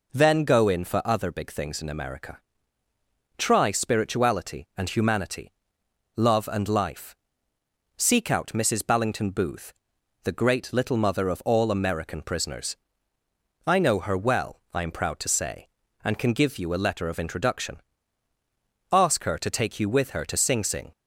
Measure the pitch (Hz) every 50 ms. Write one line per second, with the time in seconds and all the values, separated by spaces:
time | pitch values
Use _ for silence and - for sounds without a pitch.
0 | _ _ - 127 147 156 156 160 151 139 135 117 110 104 92 85 90 - - 98
1 | - 113 113 101 - 90 80 80 78 - - - 73 76 73 - 80 76 76 76
2 | 69 65 67 69 - - - - _ _ _ _ _ _ _ _ _ _ _ _
3 | _ _ _ _ _ _ _ - - - 233 202 143 107 98 - - - 120 110
4 | 107 - - 117 120 120 110 90 - - - 65 - _ _ - 95 87 - 117
5 | 107 110 110 101 87 - - - - - _ _ _ _ _ _ _ _ _ _
6 | _ _ _ - 110 117 110 110 107 - - 104 101 98 107 104 98 82 69 -
7 | - - - _ _ _ _ _ _ _ _ _ _ _ _ _ _ _ _ -
8 | - - 240 240 - - 131 87 78 - - 110 110 - 117 104 - - 117 117
9 | 113 110 104 - 110 98 92 - 95 76 58 - - - _ _ _ _ _ _
10 | _ _ _ _ _ 104 90 - 113 123 127 127 - - - 123 127 - 135 110
11 | 107 101 90 - 95 92 87 - - - 117 113 113 110 101 98 95 95 90 80
12 | 80 - - 78 - - 90 82 - 73 67 60 - - - _ _ _ _ _
13 | _ _ _ _ _ _ _ _ _ _ _ _ _ 156 175 196 180 135 107 92
14 | - 104 98 92 98 123 127 101 71 - - _ _ _ - 87 85 82 - -
15 | 92 82 76 _ - - - - 85 67 52 50 - _ _ _ _ _ _ _
16 | - 110 107 - - 123 113 120 147 135 - - 90 82 87 90 98 101 87 -
17 | 90 82 82 - 85 82 - - - 123 - - - - - - _ _ _ _
18 | _ _ _ _ _ _ _ _ _ _ _ _ _ _ _ _ _ _ 180 190
19 | 185 156 - - - 101 82 - - 104 - - 117 101 - - 107 101 113 139
20 | 131 - - 82 78 - - - - - 135 113 98 - - 71 - - _ _
21 | _